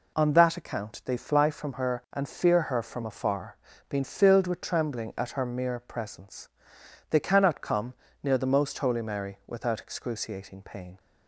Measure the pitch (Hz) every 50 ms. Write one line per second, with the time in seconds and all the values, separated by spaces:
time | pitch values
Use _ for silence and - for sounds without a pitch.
0 | _ _ _ 156 151 151 143 165 170 165 - 175 _ - - 110 104 110 - -
1 | _ - 127 120 - - 147 147 147 156 151 - - 143 127 - 127 127 123 120
2 | _ _ - 143 139 - - - - 175 175 175 151 - 131 120 113 - - 127
3 | 117 110 - - - 107 101 95 92 110 - _ _ - - - _ _ - 139
4 | 135 - - - 196 196 190 196 180 175 180 - - - 180 165 156 151 131 120
5 | 113 110 - - 123 - - 139 127 123 123 123 127 127 123 120 _ - - 123
6 | 110 104 - - 98 98 - - - _ _ _ _ _ - - - - - -
7 | _ _ - 151 - - 190 196 202 180 - - - - 123 104 110 123 - _
8 | _ _ _ _ - 139 135 123 131 131 135 139 143 - - - - 127 120 117
9 | 113 110 107 101 98 98 101 _ _ - - 113 - 120 113 - - - - -
10 | - 127 113 107 - - 104 98 95 - 95 95 98 - - 104 90 90 90 -
11 | _ _ _ _ _